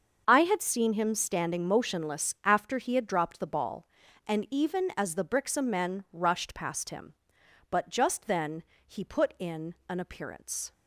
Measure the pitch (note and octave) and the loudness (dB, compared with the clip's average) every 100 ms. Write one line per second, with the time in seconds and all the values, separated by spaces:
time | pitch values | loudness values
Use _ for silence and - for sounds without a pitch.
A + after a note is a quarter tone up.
0 | _ _ - C4 E4+ G#4 - A#3+ A3+ G#3+ | _ _ 6 6 6 2 0 2 2 2
1 | A3 G#3+ - F3+ E3+ F3 F3 G#3+ A#3+ F3+ | 0 0 -2 0 0 0 4 2 2 -4
2 | D#3 D3 - - G3 G#3 - C4 B3 B3 | -4 -4 -4 -2 2 2 2 -6 -2 -2
3 | G#3+ F#3 E3+ - E3+ D#3 A#2+ - - _ | 0 0 0 -4 -4 -2 -2 -6 -14 _
4 | - - - G#3+ - C#4 D4+ F#4+ F#4 - | -20 -18 -2 -2 0 -2 0 0 -2 -2
5 | G3+ E3 F3 B3+ - D4 B3+ F#3 F3+ F#3+ | -2 -2 0 -2 0 -2 0 0 -2 -4
6 | - E3 F3 F3 - - D3 D3+ - - | -10 0 0 0 -4 -8 -8 -8 -8 -12
7 | - _ _ _ _ _ _ F3+ - A#3 | -14 _ _ _ _ _ _ -2 0 2
8 | D4+ - - F3 D3+ D#3+ - _ _ - | 2 0 -2 -2 0 -6 -12 _ _ -10
9 | F3+ - D#4 - F3 D#3+ D#3+ - - F3+ | -6 0 0 0 -8 -6 -8 -12 -8 -8
10 | F3+ - C#3 E2 - - - _ | -8 -10 -10 -10 -10 -8 -10 _